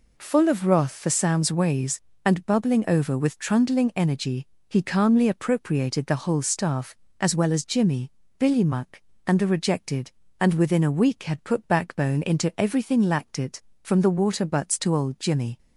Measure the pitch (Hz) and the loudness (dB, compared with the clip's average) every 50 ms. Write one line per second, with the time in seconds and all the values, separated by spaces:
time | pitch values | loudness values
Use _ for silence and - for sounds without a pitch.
0 | _ _ _ _ - - - 302 320 330 277 185 185 185 185 165 143 135 - - | _ _ _ _ -8 0 2 4 4 4 2 0 2 2 2 2 2 0 -6 -6
1 | - 170 - - - 170 165 165 156 - 160 165 180 170 143 131 131 135 - - | -4 -4 -2 0 0 0 2 2 0 0 0 0 0 0 0 -2 -2 -4 -6 -10
2 | _ - - _ _ 196 185 175 - - 202 220 226 247 247 233 208 - 175 160 | _ -20 -20 _ _ 0 0 0 0 0 0 0 2 0 0 0 2 2 0 0
3 | 147 147 135 131 147 151 - _ - - 208 233 247 247 262 254 247 233 - 190 | 0 0 -2 -2 -2 -2 -4 _ -4 0 2 2 2 2 2 0 0 0 0 0
4 | 175 156 139 - - 135 127 127 135 _ - _ _ _ - 196 - - - 190 | 0 0 0 -2 -4 -6 -6 -6 -8 _ -20 _ _ _ -2 0 0 2 0 2
5 | 202 220 226 233 240 226 185 _ - - 254 233 _ - 160 139 131 131 - 151 | 4 4 4 4 4 2 0 _ -2 -2 -2 -2 _ -2 -2 -2 -2 -2 -2 -4
6 | 139 - 151 135 - 180 165 151 135 - - - 202 170 139 131 131 - - _ | -2 -2 -4 -2 0 -2 -2 -2 -2 -4 -4 -2 -2 -2 -2 -4 -6 -8 -16 _
7 | - - _ _ 196 180 180 165 170 160 160 156 - - - 247 233 180 139 123 | -20 -20 _ _ -2 -2 0 0 0 0 0 -2 -4 -2 0 0 2 2 0 -2
8 | 127 - _ _ - - _ _ 254 277 277 247 190 151 131 127 127 _ - - | -4 -8 _ _ -20 -20 _ _ 0 2 2 2 2 2 0 -2 -6 _ -16 -20
9 | _ - - - _ - 185 185 202 190 190 165 - - - - _ - 139 135 | _ -20 -20 -8 _ 0 2 2 2 0 0 0 0 -2 -2 -2 _ -6 -6 -6
10 | 131 - _ _ - - _ _ 185 185 170 160 170 156 175 170 160 151 139 156 | -6 -8 _ _ -20 -20 _ _ 0 0 2 2 2 2 2 2 2 0 2 2
11 | 233 277 - _ - 160 156 - _ - 233 233 _ _ 180 160 175 - - - | 0 0 0 _ -6 -8 -8 -8 _ -4 -4 -4 _ _ 0 0 0 -4 -4 -2
12 | 143 135 139 143 160 - 165 156 - 165 _ - 202 208 202 262 226 - 262 240 | -2 0 0 -2 0 0 0 0 0 -4 _ -2 -2 0 0 -4 -2 0 2 2
13 | 208 180 170 147 - _ - - 131 131 - - _ - - _ _ - 196 185 | 2 2 0 -2 -4 _ -8 -6 -6 -6 -8 -16 _ -20 -20 _ _ 0 0 2
14 | 185 196 175 175 196 214 202 - 196 160 160 147 135 _ - - - 180 165 151 | 4 2 2 2 0 -2 0 -2 -4 -2 -2 -2 -2 _ -6 -4 0 0 0 0
15 | 139 135 131 _ - 180 160 135 123 117 123 _ _ _ _ | 0 -2 -6 _ -4 -2 -2 -2 -2 -4 -8 _ _ _ _